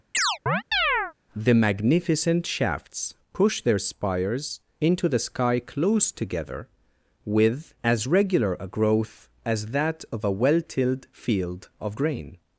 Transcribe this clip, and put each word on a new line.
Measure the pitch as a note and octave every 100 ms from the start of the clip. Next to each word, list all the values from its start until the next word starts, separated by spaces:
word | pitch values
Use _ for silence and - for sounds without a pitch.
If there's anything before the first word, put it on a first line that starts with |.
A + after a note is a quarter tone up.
| _ - - - - C#5+ - G5+ D#5 A#4+ F#4 - _ G#2
The | A2
magnificent | A#2 A2 G2 A2 E3+ F3 D#3 E3+ E3+ -
shafts | - A2 D2 - - - - _
push | - G#3 -
their | - G2+
spires | - - G#2 F2+ F#2 B2 D3+ - _ _
into | D#3 F3 E3+
the | B2
sky | - - B2 B2
close | - - F3 A3 -
together | - G2 E2+ D2 C2 - _ _ _ _ _
with | G#2 G#2+ A2 C3 - _
as | A#2 A#2 A#2+
regular | F#3 G3+ F3+ G#2 F2+
a | F#2+
growth | A2 G#2+ G#2+ A2 - - _
as | A2+ A2 G#2+
that | C#3 D#3 D#3+ -
of | A2
a | G#2
well | G2 B2+ E3
tilled | E3 - B2+ C3 -
field | - - G2+ F2+ F2+ - _
of | G#2+
grain. | G#2+ D3+ B2 D2 - _